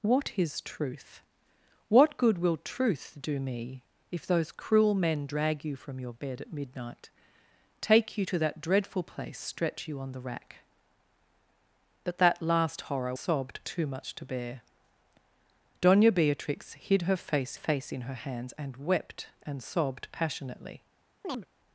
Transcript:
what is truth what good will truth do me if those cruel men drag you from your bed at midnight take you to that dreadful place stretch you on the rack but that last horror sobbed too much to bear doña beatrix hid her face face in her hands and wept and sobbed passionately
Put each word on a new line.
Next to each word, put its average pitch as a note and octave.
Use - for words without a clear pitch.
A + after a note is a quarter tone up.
what B3
is E3+
truth -
what C4+
good A3
will E3+
truth -
do C#3+
me B2+
if -
those E3+
cruel G#3+
men D#3+
drag D3+
you D3
from C3
your B2
bed B2+
at A#3+
midnight C3
take -
you G3+
to F3+
that D3+
dreadful F#3+
place -
stretch -
you C#3+
on C3+
the B2+
rack -
but F3
that F3
last E3
horror B2+
sobbed C3+
too -
much C3+
to C3
bear B2
doña G3+
beatrix D3
hid F3
her F#3+
face -
face -
in C3
her B2+
hands B2
and C#3
wept -
and C#3
sobbed C3+
passionately -